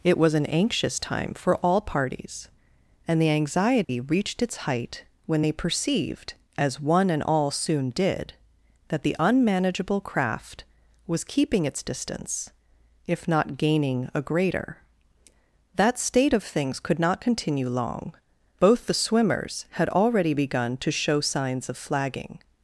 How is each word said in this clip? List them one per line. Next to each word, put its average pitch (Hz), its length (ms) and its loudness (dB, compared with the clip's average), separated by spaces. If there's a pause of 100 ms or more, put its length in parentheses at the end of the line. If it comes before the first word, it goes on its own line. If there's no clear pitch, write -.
It 175 140 4
was 160 160 4
an 147 140 2
anxious 170 520 0
time - 340 -6
for - 240 0
all 180 220 2
parties; - 680 -6 (600)
and 165 140 2
the 160 80 4
anxiety 156 720 0
reached 156 420 -2
its - 240 -4
height 123 380 -4 (240)
when 156 160 2
they 156 100 2
perceived, - 840 -4 (220)
as 143 220 -2
one 175 300 4
and 151 120 0
all 151 280 2
soon 139 400 -2
did, - 420 -2 (560)
that 156 160 -4
the 151 160 0
unmanageable 196 840 2
craft - 600 -4 (420)
was 165 180 -2
keeping 247 420 0
its - 160 -6
distance, - 680 -8 (580)
if 175 200 -2
not 151 300 0
gaining 143 560 2
a 151 80 0
greater. 170 560 -2 (1000)
That 220 240 2
state 269 320 4
of 220 120 2
things 135 360 -2
could 170 200 0
not 170 200 2
continue 147 480 0
long. 123 480 -4 (420)
Both 220 280 6
the 185 80 0
swimmers - 800 0
had - 180 0
already 190 440 4
begun 127 440 0
to - 140 -2
show 147 280 2
signs 131 480 -2
of - 80 -8
flagging. - 640 -6 (240)